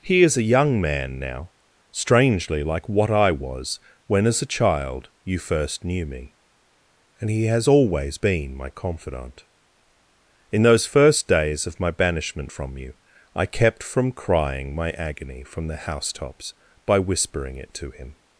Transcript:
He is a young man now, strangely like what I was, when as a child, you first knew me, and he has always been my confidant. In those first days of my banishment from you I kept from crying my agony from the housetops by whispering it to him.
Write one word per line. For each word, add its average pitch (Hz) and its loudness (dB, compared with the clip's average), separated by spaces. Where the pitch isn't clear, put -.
He 180 6
is 165 6
a 110 0
young 127 4
man 67 -2
now, 65 -10
strangely 113 2
like 80 -4
what 104 0
I 104 4
was, 65 -8
when 101 2
as 113 2
a 135 -8
child, 69 -2
you 92 -4
first 76 -4
knew 87 -4
me, 65 -14
and 110 -6
he 110 -2
has 113 0
always 90 2
been 78 -2
my 65 -10
confidant. 65 -10
In 107 4
those 117 8
first 147 6
days 76 2
of - -10
my 87 0
banishment 82 -2
from 67 -10
you 65 -12
I 90 0
kept - 0
from 127 -2
crying 69 -2
my 82 -4
agony 69 -10
from 80 -8
the 78 -6
housetops - -10
by 101 4
whispering 73 -4
it - -16
to 69 -12
him. 67 -18